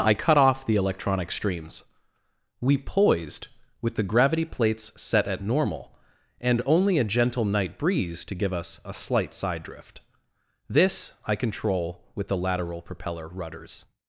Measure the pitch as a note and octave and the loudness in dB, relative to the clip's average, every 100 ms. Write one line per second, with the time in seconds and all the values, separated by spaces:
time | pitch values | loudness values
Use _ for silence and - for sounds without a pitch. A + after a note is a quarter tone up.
0 | A2 G#2+ - D3+ C3+ B2+ - G#2 F#2+ F#2 | 2 2 4 6 6 4 0 2 2 -2
1 | - F#2+ E2+ - G#2 F2 D#2 - - _ | -2 0 -2 -2 -2 -4 -6 -12 -14 _
2 | _ _ _ _ _ _ B2 C#3 C#3 - | _ _ _ _ _ _ 2 2 2 2
3 | G3 F2 D#2 - - - _ _ A#2 A2+ | 4 4 0 -8 -10 -20 _ _ -2 -2
4 | G2 A2 C3+ D#3+ D#3+ - A2+ A2 - - | 2 4 4 2 -4 0 0 0 -6 -6
5 | - A2 G2+ F#2+ G2 C3+ B2 D2+ - _ | 0 2 2 -4 0 0 0 -4 -10 _
6 | _ _ _ _ B2 A#2+ C3 E3 G3 E3+ | _ _ _ _ 0 0 4 4 4 2
7 | G#2+ A2+ A#2+ B2 G#2+ G2+ F#2 - D#3+ F#3 | 2 2 2 2 0 0 0 -2 0 0
8 | F2 E2+ - F2+ G2 F2+ E2+ - - - | -2 -4 -8 -2 -2 -2 -4 -8 -8 -6
9 | - A#2+ F2 - F#2 E2+ D#2+ C#2+ - - | 0 0 0 -4 -2 -4 -8 -16 -18 -20
10 | _ _ _ _ _ _ _ A#2 F#3 - | _ _ _ _ _ _ _ 2 4 2
11 | - _ - G#2+ A#2 - G#2+ F#2 E2+ - | -2 _ -4 -2 -2 -2 -2 0 -2 -6
12 | _ - F#2+ F#2+ F#2 F2+ F2 E2+ - F2 | _ -8 -4 -2 0 -2 -2 -6 -10 -8
13 | - E2+ D#2+ F2+ E2 D#2+ - - - _ | -6 -6 -8 -8 -8 -10 -8 -10 -10 _